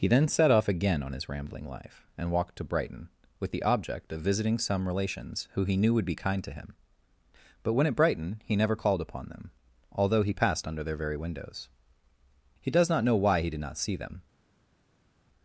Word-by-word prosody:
He - - +4
then 135 +6 +6
set 155 +1 +5
ofF 110 -1 +6
again 90 -5 +1
on 70 +1 -7
his 65 - -7
rambling 70 0 -8
life, - - -15
and 85 0 -3
walked 85 0 -1
to - - -7
Brighton, - - -4 0.3
with - - -4
the - - -4
object - - -1
of 80 0 -6
visiting 110 +5 +1
some 100 -5 0
relations 95 +1 -4
who 95 - 0
he 95 0 0
knew 110 +4 +4
would 110 -6 +1
be 85 - -1
kind 95 +4 -2
to - - -9
him; - - -14 0.9
but 110 - +1
when 140 +5 +4
at 145 - 0
Brighton 110 - +2
he 105 - 0
never 110 +1 +2
called 100 -5 +1
upon 80 - -10
them, - - -15 0.4
although 105 +2 +3
he 100 0 0
passed 95 - +1
under 80 0 -5
their 80 0 -4
very 75 -1 -4
windows; 80 -2 -8 0.9
he - - -3
does 175 0 +5
not 165 -9 +2
know 120 -3 +4
why 100 -4 +4
he 85 - -2
did 75 -1 -6
not 75 -4 -8
see - - -2
them. - - -11
95 Hz, 210 wpm, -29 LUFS, 80-110 Hz, 0.9 s, then